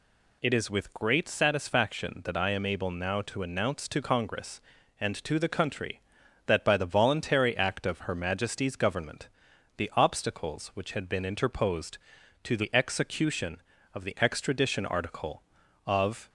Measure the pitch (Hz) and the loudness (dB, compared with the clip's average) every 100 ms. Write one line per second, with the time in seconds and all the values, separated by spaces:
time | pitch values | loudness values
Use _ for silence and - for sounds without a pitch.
0 | _ _ _ _ 123 120 104 98 - - | _ _ _ _ 2 2 2 -2 -2 -4
1 | 110 143 - - 151 147 - 127 107 - | 2 2 0 0 2 2 0 0 0 -2
2 | - - 95 87 92 101 98 98 95 87 | -8 -6 -4 0 0 0 0 -2 -2 -2
3 | 92 101 101 - 87 90 113 147 - 151 | -2 -2 -4 -6 -4 -2 -2 -2 -4 -4
4 | - 123 110 - - - - - _ _ | 0 0 0 -8 -10 -18 -20 -20 _ _
5 | 104 101 - 151 160 - 156 - - - | -4 -4 -2 0 0 0 -2 -2 -10 -10
6 | _ _ - _ - 107 - 101 92 101 | _ _ -20 _ 4 4 6 4 4 6
7 | 120 151 - 139 123 - 95 - 95 85 | 6 4 2 2 2 2 -2 0 -4 -4
8 | - 87 87 95 - - 135 - 107 90 | -6 -4 -2 0 -2 -2 -4 2 0 0
9 | 76 - - _ _ _ _ - 104 - | -8 -14 -20 _ _ _ _ -6 0 4
10 | 139 - 117 - 80 76 - - 90 - | 4 2 -6 -6 -8 -8 -12 -10 -6 -6
11 | 92 95 92 101 131 - 107 82 - - | -4 -2 -2 -2 -2 2 0 0 -6 -14
12 | _ - - _ - 113 104 123 - - | _ -20 -20 _ -4 -2 2 2 2 -4
13 | 143 - 156 - 87 78 _ _ _ 101 | -4 0 -2 0 -6 -8 _ _ _ -10
14 | 95 - 120 - - 131 131 - 95 90 | -8 2 2 2 -2 0 0 0 -2 -2
15 | 85 - 78 73 _ _ _ _ - 98 | -2 -6 -8 -8 _ _ _ _ 2 4
16 | 98 113 - | 4 0 -14